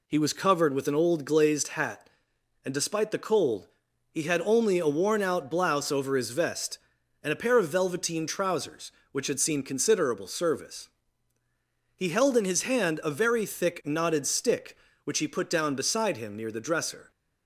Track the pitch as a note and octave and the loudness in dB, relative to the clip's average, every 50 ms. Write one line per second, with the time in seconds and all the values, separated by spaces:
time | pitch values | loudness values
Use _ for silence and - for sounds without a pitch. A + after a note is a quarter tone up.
0 | _ _ D3+ D3+ D3+ C#3 - - - F#3+ F#3+ E3 E3 D3 C3+ C3+ C3 D3 D3 D3+ | _ _ 0 2 2 2 -2 2 4 4 4 6 4 2 2 0 -2 0 2 2
1 | E3 F3 E3+ D#3 C3+ C3 D3+ D#3 D#3 D3+ D3+ C#3+ - - - D#3 D3 A#2+ G2+ - | 2 2 2 0 0 2 4 4 6 4 4 0 -2 -4 -2 -2 -2 -2 -4 -10
2 | - _ _ _ _ _ _ _ _ _ _ _ _ C3 C3+ C#3+ C#3 - - G#3 | -18 _ _ _ _ _ _ _ _ _ _ _ _ -6 -4 -4 -4 -2 -2 -2
3 | G#3+ G#3+ - D3+ - - A3 G#3+ E3+ B2+ A2 F#2+ F2+ _ _ _ _ _ _ _ | -2 -2 -4 -8 0 2 2 4 4 2 0 -2 -6 _ _ _ _ _ _ _
4 | _ _ _ D#3+ D3 E3 F3 E3+ E3+ G#3 A3+ A#3 A#3 G#3 F#3 F3 E3+ D3+ C#3+ D#3 | _ _ _ -6 -2 0 0 0 2 4 4 4 4 4 2 2 2 2 2 2
5 | F#3 G#3+ A3 G#3+ G3 F#3 F3+ F3+ D3 B2 D#3 F3 F#3 E3+ D3 C#3+ C#3 - D3 C#3 | 2 2 2 2 0 0 0 -2 -2 -2 -2 0 2 2 0 0 0 0 -2 -2
6 | C3 C3+ C3+ C3 A#2+ G#2+ A#2+ D#3 E3+ B2+ F#2+ - - - - - _ _ _ _ | 0 0 -2 -2 -2 -2 -2 -2 -2 0 -2 -6 -8 -8 -10 -12 _ _ _ _
7 | _ _ _ _ - D3 D3+ D3+ - A#3 B3 A#3+ F#3+ D3 D3 F#3 F#3 F#3 F3+ F3 | _ _ _ _ -6 -6 -6 -2 2 4 4 4 4 4 0 0 0 0 -2 -4
8 | - - E3 D#3+ D#3+ D3+ - - G3 F#3+ F3+ C#3+ - E2+ C#2+ - - - _ _ | -4 -4 -4 -4 -4 -4 -4 -4 -2 -2 -2 -2 -4 -8 -12 -16 -18 -18 _ _
9 | _ _ - C#3 C3 - C#3+ B2 - - D#3 C#3 C3 - C3+ B2+ - G#3+ A3 F#3+ | _ _ -8 -6 -4 -4 -2 -2 0 0 0 -4 -4 -6 -4 -2 2 2 4 4
10 | D#3+ C3 A2+ F#2+ G2 - - - F3 E3 C#3 G2 E2 - - - - _ _ _ | 4 0 -2 -4 -6 -10 -6 -2 0 0 0 -2 -6 -14 -16 -18 -18 _ _ _
11 | _ _ _ _ _ _ _ _ _ _ _ _ _ _ _ _ _ _ _ _ | _ _ _ _ _ _ _ _ _ _ _ _ _ _ _ _ _ _ _ _
12 | F#3 F3+ D3+ G#3+ C4+ C#4+ A#3+ A#3+ G3+ F#3 F#3 - - G#3+ C4 B3 G3 E3+ D#3+ D3+ | -4 0 2 4 4 6 4 4 2 2 0 -2 0 0 0 2 2 0 0 -2
13 | - D#3+ C#3+ C#3 A3 A#3 A#3+ A#3 G3+ - - - F3+ F3 E3+ - _ C#3+ D3 D#3+ | -4 -4 -2 0 0 2 2 0 -2 -4 -4 0 0 0 0 -2 _ -4 -2 0
14 | E3 E3+ D#3+ D3 C3+ - - - - A#3+ F3+ - - - - _ _ _ _ _ | 0 2 0 0 0 0 -4 0 2 0 0 0 -2 -14 -20 _ _ _ _ _
15 | _ D3 C#3+ - D#3 D3 - G3 F3+ - - E3 D#3 D3 C#3 B2 C3 - - A3+ | _ -6 -4 -4 -4 -4 -4 -6 -4 -2 0 0 0 0 -2 -2 -2 -2 -2 0
16 | A3+ G#3 D#3 A2 A#2 G#2 G2+ A2 A2+ A2+ G#2+ A#2 A2 C#3 E3+ D#3 - - - - | 0 -2 -2 -4 -8 -10 -8 -8 -8 -6 -8 -8 -4 -2 -2 -2 -2 -4 -10 -12
17 | - - _ _ _ _ _ _ _ | -20 -20 _ _ _ _ _ _ _